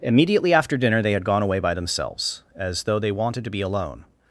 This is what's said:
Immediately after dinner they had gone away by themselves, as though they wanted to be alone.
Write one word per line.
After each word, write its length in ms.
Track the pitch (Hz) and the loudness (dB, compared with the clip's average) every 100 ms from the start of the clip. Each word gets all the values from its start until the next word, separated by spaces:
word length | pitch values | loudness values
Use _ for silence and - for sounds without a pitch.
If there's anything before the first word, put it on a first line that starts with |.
Immediately 480 | 127 120 170 208 185 | 4 4 4 2 4
after 260 | 160 143 139 | 4 4 0
dinner 240 | 120 110 | 2 2
they 100 | 107 | 2
had 120 | 101 | 0
gone 200 | 95 101 | 2 0
away 160 | 101 95 | 2 0
by 160 | 90 | 0
themselves, 680 | 87 87 - 60 - - - _ | -2 -4 -4 -6 -6 -8 -8 _
as 280 | - 92 90 | -8 -6 -4
though 140 | - 107 | -2 -2
they 140 | 104 | -2
wanted 320 | 98 113 117 | -2 -4 -4
to 80 | 113 | -6
be 100 | 98 | -4
alone. 440 | 95 101 82 58 - _ _ | -2 -4 -6 -10 -20 _ _